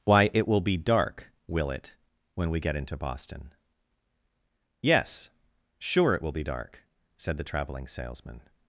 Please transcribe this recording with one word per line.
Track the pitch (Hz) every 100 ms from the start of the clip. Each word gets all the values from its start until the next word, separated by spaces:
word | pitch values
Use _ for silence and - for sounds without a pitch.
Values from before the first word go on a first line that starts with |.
Why, | - 104 104
it | 110 110
will | 104
be | 92 90
dark, | 95 113 - - - _ -
will | 82 71
it, | 67 - _ _ _ _
when | - 82
we | 82
get | 80 73
into | 69 73
Boston?" | 71 64 - 67 71 _ _ _ _ _ _ _ _ _ _ _ _ _
"Yes, | 139 156 - - - _ _ _ _ _
sure | - 180 165 90
it |
will | 80
be | 76
dark," | 73 64 - - _ _ _ -
said | - 78
the |
Traveling | - 76 69 67 65
Salesman. | - 60 - - 58 - _